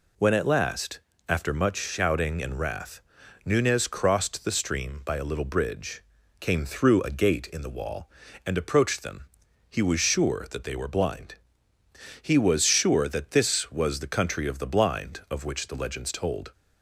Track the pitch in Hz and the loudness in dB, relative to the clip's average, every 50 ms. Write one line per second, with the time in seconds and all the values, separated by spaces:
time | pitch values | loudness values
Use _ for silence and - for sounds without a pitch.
0 | _ _ _ _ 101 107 107 104 - 135 151 135 90 64 - - - - - - | _ _ _ _ 4 4 4 4 2 2 2 2 2 0 -2 -6 -8 -10 -10 -16
1 | _ _ _ _ _ - 85 82 - 73 71 78 92 101 101 - - - - - | _ _ _ _ _ -2 -2 -2 0 -2 -2 0 0 0 0 -2 -8 -8 -4 -2
2 | 92 85 78 78 85 76 80 85 67 65 67 65 78 73 57 50 - - - - | 0 2 2 0 0 -2 -2 -4 -4 -4 -4 -4 -4 -4 -6 -8 -12 -14 -16 -20
3 | _ _ _ _ - - - _ _ 87 101 117 123 123 120 120 - - - - | _ _ _ _ -20 -20 -20 _ _ 0 2 4 4 4 4 2 0 -2 -2 2
4 | - 92 95 101 - - - - - - - - - - 73 67 64 64 71 71 | 4 4 4 4 2 -4 -6 -6 -6 -2 -2 -2 -2 -2 -4 -4 -4 -6 -8 -8
5 | 69 76 76 71 71 73 78 76 73 69 - 90 73 58 - 55 - - - - | -4 -4 -4 -2 -2 -4 -2 -4 -4 0 0 0 0 0 -4 -8 -10 -14 -14 -14
6 | _ _ _ _ _ _ _ _ - - 92 82 76 - - - - 131 117 95 | _ _ _ _ _ _ _ _ -2 0 0 0 -2 -6 -2 4 6 6 6 6
7 | - - 69 67 101 101 82 67 - - - 80 69 65 62 60 52 53 55 - | 4 -2 -2 2 2 2 2 2 -4 -10 -10 -10 -10 -8 -8 -8 -8 -8 -8 -10
8 | - _ _ - - - - - _ 95 92 90 - - - 147 131 - - - | -12 _ _ -20 -20 -20 -20 -10 _ -4 -4 -4 -2 2 4 4 4 4 -2 -6
9 | - 52 50 50 - _ _ _ _ _ _ _ _ _ - 117 104 90 82 78 | -8 -12 -12 -12 -18 _ _ _ _ _ _ _ _ _ -2 0 2 2 2 2
10 | - - - 185 165 90 58 50 - - - 62 - 71 65 64 65 - - 92 | 2 2 2 4 2 2 0 -2 -6 -8 -10 -8 -6 -6 -6 -6 -6 -2 0 0
11 | 95 76 - - - - - - _ _ _ _ _ _ _ _ _ _ _ - | 0 0 -2 -8 -14 -18 -20 -20 _ _ _ _ _ _ _ _ _ _ _ -20
12 | - - - - - - 156 143 110 92 80 76 - - - - - 190 151 80 | -20 -20 -20 -12 0 4 4 6 6 6 4 6 4 4 4 4 4 4 4 4
13 | 71 71 73 76 73 _ - 143 127 - - - - - - 80 80 73 71 69 | 2 0 -2 -6 -6 _ 2 2 4 4 -2 -2 -4 -4 -2 0 0 0 0 -4
14 | 76 71 - 113 92 85 - - 76 69 65 67 - 65 71 104 110 87 62 52 | -8 -4 -2 -2 -2 0 -2 -2 -2 -4 -4 -4 -6 0 2 4 4 4 2 -4
15 | 50 - - - - _ 76 71 71 71 69 - - - 71 67 67 64 - 67 | -8 -10 -14 -16 -10 _ -8 -6 -6 -6 -8 -8 -8 -8 -8 -6 -6 -6 -6 -6
16 | 62 - - - 95 82 62 50 50 - _ _ _ _ _ _ | -8 -8 -6 -4 -4 -4 -4 -6 -8 -14 _ _ _ _ _ _